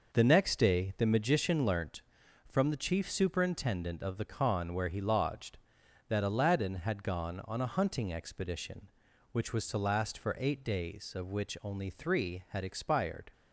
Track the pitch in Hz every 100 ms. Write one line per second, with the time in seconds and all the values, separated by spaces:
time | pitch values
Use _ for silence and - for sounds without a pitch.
0 | _ - 117 170 - - 107 90 95 -
1 | 113 110 107 147 - 160 117 87 80 -
2 | _ _ - - - 135 139 151 - 190
3 | 190 - 190 185 180 175 135 92 87 82
4 | 95 95 104 - 131 92 85 90 90 95
5 | 98 107 80 - - - _ _ _ -
6 | _ 107 101 110 147 170 95 92 92 101
7 | 101 87 82 90 - 113 127 - 196 -
8 | 101 82 - - 90 85 - - 98 _
9 | _ _ _ 117 - 113 - 110 101 107
10 | 107 - 110 - 135 143 127 98 85 82
11 | - 95 92 101 101 - 104 98 95 -
12 | 160 180 90 90 - 101 95 - - 147
13 | 87 - - _ _